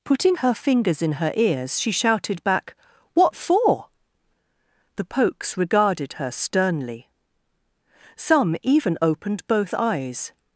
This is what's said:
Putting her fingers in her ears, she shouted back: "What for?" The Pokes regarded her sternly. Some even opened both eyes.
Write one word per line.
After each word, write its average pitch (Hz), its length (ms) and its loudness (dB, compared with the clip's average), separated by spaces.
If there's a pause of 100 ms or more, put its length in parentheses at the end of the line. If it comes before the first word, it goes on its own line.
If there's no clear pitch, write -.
Putting 359 340 2
her 254 200 0
fingers 226 480 0
in 156 100 0
her 156 220 -2
ears, 139 440 0
she - 120 -2
shouted 220 520 -2
back: - 320 -2 (380)
"What 359 220 4
for?" - 540 0 (1080)
The 185 80 -6
Pokes - 520 -2
regarded 180 580 0
her 131 160 -6
sternly. 147 760 -4 (1080)
Some 233 460 2
even 254 380 2
opened 165 460 -2
both 214 280 -2
eyes. 156 600 -4 (220)